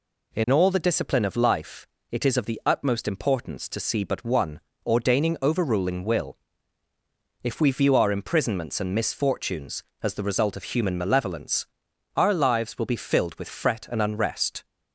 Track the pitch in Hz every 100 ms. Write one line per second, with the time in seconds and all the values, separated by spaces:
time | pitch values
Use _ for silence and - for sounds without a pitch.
0 | _ _ _ - 113 139 190 180 175 -
1 | - 131 101 117 120 87 - - - _
2 | _ 120 139 127 110 113 - 165 143 117
3 | - 95 - 131 - 67 - 101 - 110
4 | 98 95 113 123 85 76 _ _ - 117
5 | 123 127 165 165 139 160 156 104 92 90
6 | 98 113 67 - _ _ _ _ _ _
7 | _ _ _ _ 123 - 147 131 139 131
8 | 107 101 - 165 139 95 80 - 92 101
9 | 113 - 139 - - 87 65 - _ _
10 | 107 - 101 98 107 95 - 123 101 90
11 | 90 131 113 80 - - - _ _ _
12 | _ - 190 185 135 117 113 - 113 117
13 | - 143 87 - 90 - 131 113 - 113
14 | 107 104 104 - - - _ _ _